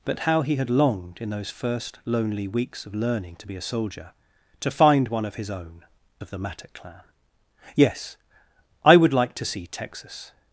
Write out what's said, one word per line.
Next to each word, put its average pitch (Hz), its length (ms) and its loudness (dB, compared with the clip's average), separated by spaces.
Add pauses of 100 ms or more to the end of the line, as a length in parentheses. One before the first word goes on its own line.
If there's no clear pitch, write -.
But 127 160 -4
how 160 220 2
he 147 140 -2
had 131 140 -4
longed 117 520 0
in 110 80 -6
those 104 200 -6
first - 560 -8
lonely 107 420 -2
weeks 120 380 -6
of 98 100 -12
learning 104 420 -4
to - 100 -16
be 98 80 -8
a 90 60 -10
soldier 101 500 -6 (500)
to 135 100 -4
find 143 380 6
one 110 160 -2
of 101 100 -8
his 104 140 -6
own 85 340 -10 (380)
of - 80 -12
the 95 100 -8
Mattock - 340 -8
clan! - 280 -18 (720)
"Yes, - 420 2 (680)
I 165 120 10
would 160 160 6
like 123 220 0
to - 100 -8
see 87 220 -8
Texas!" - 640 -14 (220)